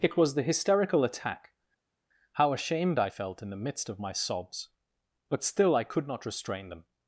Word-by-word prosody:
It 175 -1 +2
was 160 -5 +6
the 145 - +2
hysterical 165 +2 +4
attack. 125 - -4 0.8
How 145 -1 +5
ashamed 165 +5 0
I - - +3
felt 95 -1 -7
in 105 - -10
the 100 - -9
midst 135 +7 -4
of 105 -3 -9
my 100 -2 -6
sobs; 90 0 -3 0.6
but - - -2
still 190 -5 +5
I - - +2
could 160 -4 -3
not 135 - -7
restrain 95 -3 -5
them. 85 -1 -15
135 Hz, 185 wpm, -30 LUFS, -, 0.8 s, was